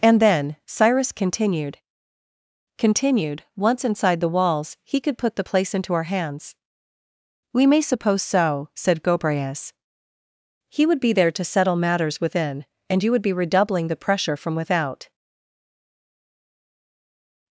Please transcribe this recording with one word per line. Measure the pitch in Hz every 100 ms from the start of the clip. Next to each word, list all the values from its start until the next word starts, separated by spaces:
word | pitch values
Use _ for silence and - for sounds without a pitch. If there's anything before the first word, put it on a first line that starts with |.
"And | 226 226
then," | 214 165 143 151
Cyrus | - - 220 254 262
continued | - 185 - 214 165 147 - _ _ _ _ _ _ _ _ _ -
continued, | 220 214 269 247 151 147 _
"once | - 208 247
inside | 247 208 190 170
the | 170
walls, | 180 180 156 151 -
he | _ 277
could | 294
put | 247 233
the | -
place | 185 185 190
into | 190 190
our | 170
hands?" | 160 190 160 143 - - _ _ _ _ _ _ _ _ _
"We | 240 269
may | 302
suppose | 302 247 208 196
so," | - 190 165 143 143
said | - - 165
Gobryas. | - 175 156 147 135 135 - _ _ _ _ _ _ _ _ _ _
"He | -
would | 311 311
be | 240
there | 196 170
to | 160
settle | 180 196 185
matters | 175 170 175 156 -
within, | 165 180 151 139 - _ _
and | 185
you | 214
would | 240
be | 202
redoubling | 180 170 185 202 185 165
the | 160
pressure | - 196 - 147
from | 170
without." | 160 165 175 143 - - _ _ _ _ _ _ _ _ _ _ _ _ _ _ _ _ _ _ _ _ _ _ _ _